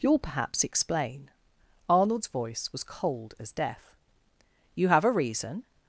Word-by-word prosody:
"You'll 295 +3 +5
perhaps - - 0
explain." 140 -2 -1 0.6
Arnold's 200 +6 +4
voice 115 -2 -5
was 130 0 -6
cold 125 - -5
as 110 -1 -11
death. - - -5 0.8
"You 185 +1 +2
have 155 -3 +6
a 240 - +6
reason?" 145 - -2
155 Hz, 130 wpm, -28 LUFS, 120-200 Hz, 0.8 s, have